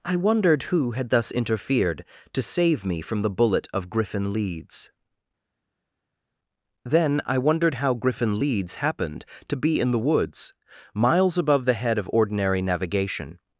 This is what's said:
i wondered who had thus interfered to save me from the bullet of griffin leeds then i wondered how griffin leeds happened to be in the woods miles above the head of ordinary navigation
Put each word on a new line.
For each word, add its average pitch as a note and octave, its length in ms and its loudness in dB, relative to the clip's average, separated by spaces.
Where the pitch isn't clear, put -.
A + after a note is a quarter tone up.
i F#3 120 -2
wondered F3+ 480 2
who C#3+ 280 0
had A#2+ 180 -4
thus A#2 220 2
interfered A2 720 0
to - 80 0
save E3+ 420 2
me F2 180 -2
from G#2+ 200 -4
the G#2+ 80 0
bullet G2 420 2
of F2+ 180 -4
griffin G2+ 440 -2
leeds G2 580 -4
then D3 420 2
i C3 120 0
wondered D#3 380 2
how C3 180 0
griffin A#2 460 0
leeds A2 380 -2
happened E2 480 -4
to D3 80 -2
be D3+ 240 0
in B2 120 2
the A#2 80 2
woods A2 520 0
miles E3 440 2
above C#3+ 260 2
the B2 100 2
head A2+ 240 0
of F#2 140 -6
ordinary G2+ 500 2
navigation F#2 760 -2